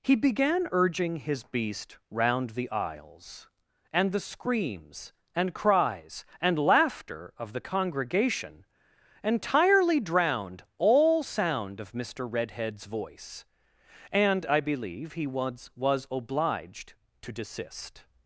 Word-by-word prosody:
He 270 - +6
began 280 - +2
urging 180 -2 +1
his 145 -4 -4
beast 110 -5 -5
round 120 +2 +1
the 125 +2 -5
aisles, 75 -1 -7 0.4
and 185 +3 +2
the 205 - 0
screams, 140 - -5 0.2
and 180 +1 0
cries, 175 - +1 0.2
and 175 -1 +2
laughter 145 - +3
of 115 -2 -9
the 125 - -7
congregation 190 - -1 0.6
entirely 320 - +5
drowned 150 - 0
all 300 - +6
sound 130 - -3
of 110 +3 -13
Mister 125 +1 -6
Redhead's 115 -3 -4
voice, 110 +2 -9 0.7
and, 195 -2 +3
I 150 +2 +3
believe, 145 - -5
he 160 -3 -4
was 130 -2 -5
was 135 +1 0
obliged 135 +5 -3 0.3
to - - -10
desist. - - -10
150 Hz, 115 wpm, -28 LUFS, 120-195 Hz, 0.7 s, He